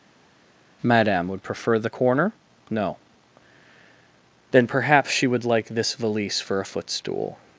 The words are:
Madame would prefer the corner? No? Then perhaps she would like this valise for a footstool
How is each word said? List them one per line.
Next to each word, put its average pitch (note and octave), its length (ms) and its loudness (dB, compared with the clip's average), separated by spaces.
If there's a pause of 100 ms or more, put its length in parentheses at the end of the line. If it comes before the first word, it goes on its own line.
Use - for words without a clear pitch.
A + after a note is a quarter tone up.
(800)
Madame G#2+ 460 4
would F#2+ 160 -8
prefer - 340 -2
the A2 120 -2
corner? C3 460 0 (360)
No? G#2 280 -2 (1500)
Then B2 160 6
perhaps C3+ 440 2
she - 160 0
would A#2+ 180 0
like A#2 260 0
this A2+ 240 -2
valise G#2+ 460 -2
for G2 200 -2
a F#2+ 40 -6
footstool - 760 -8 (200)